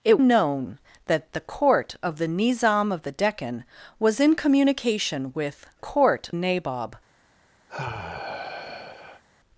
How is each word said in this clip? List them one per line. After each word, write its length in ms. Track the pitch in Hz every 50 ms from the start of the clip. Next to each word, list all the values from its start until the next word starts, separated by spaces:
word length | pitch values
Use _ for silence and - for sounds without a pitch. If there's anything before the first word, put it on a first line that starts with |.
| _
It 160 | 214 220
known 600 | 190 269 247 240 220 175 147 139 139 127 87 110 - _ _ - _ _
that 260 | - 165 151 - _ -
The 80 | 160
court 560 | _ - - - 294 285 233 143 117 - - -
of 160 | - 175 156
the 120 | 147 165 160
Nizam 640 | 165 185 220 240 254 226 240 220 208 208 208 208 190
of 100 | 160 -
the 80 | 143
Deccan, 540 | 139 - 202 214 208 - 139 120 123 117 - _ - - - - _ _
was 220 | 220 220 214 -
in 140 | 285 302 320
communication 1000 | - - 302 269 277 277 277 277 - - 240 214 208 - - 165 139 131 131 127
with 320 | 156 151 143 - - - - _
court 560 | _ - - - 294 277 220 139 113 - - -
nabob. 600 | 170 180 185 185 180 170 143 127 123 113 110 123 - _ _ _ _ _ _ _ _ _ _ _ _ _ _ - - 135 123 113 107 90 82 - - - - - - - - - - - - - - - - - - - - - - _ _ _ _ _ _ _